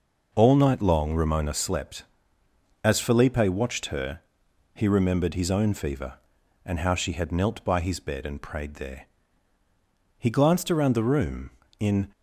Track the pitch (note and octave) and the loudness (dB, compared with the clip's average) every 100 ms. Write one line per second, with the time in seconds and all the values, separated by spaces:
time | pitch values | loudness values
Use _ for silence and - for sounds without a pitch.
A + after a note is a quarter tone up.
0 | _ _ _ - A#2 C#3 C#3 B2+ G2 D#2+ | _ _ _ 4 6 6 4 4 2 2
1 | D2+ D#2+ D#2 D#2 D2 - - E2 - - | 2 0 0 0 -2 -4 -4 -4 -6 -16
2 | - _ _ _ _ _ _ _ A2 G#2+ | -20 _ _ _ _ _ _ _ 0 0
3 | - A#2 B2+ B2 G2+ F#2 A#2+ - - D2 | 2 4 4 4 0 0 -4 -6 -8 -6
4 | C2+ D#2 _ _ _ _ _ - G#2 G2+ | -6 -8 _ _ _ _ _ -2 2 2
5 | F#2 F2+ F2 - F2 F#2+ G#2+ G2+ D2+ C2+ | 2 2 0 -2 -2 0 0 -2 -6 -8
6 | C2 - _ _ _ _ - F2 F2+ F2+ | -10 -14 _ _ _ _ -8 -4 -2 -2
7 | - F2 E2 E2+ G2+ A2 - F2 F2 E2 | -4 -6 -4 -2 -2 -2 -2 -2 -2 -6
8 | - C2+ C#2+ C#2+ - D#2 D2 D2 C2+ C2+ | -8 -8 -8 -10 -8 -8 -10 -10 -12 -12
9 | - _ _ _ _ _ _ _ _ _ | -18 _ _ _ _ _ _ _ _ _
10 | _ _ A#2+ B2 D3 F3 - E3 C#3 A#2 | _ _ -2 2 4 2 0 0 2 2
11 | A2+ D3 D#2 B1+ C2 _ _ _ G#2 G2+ | 2 0 -2 -6 -12 _ _ _ 0 0
12 | G2+ _ | -2 _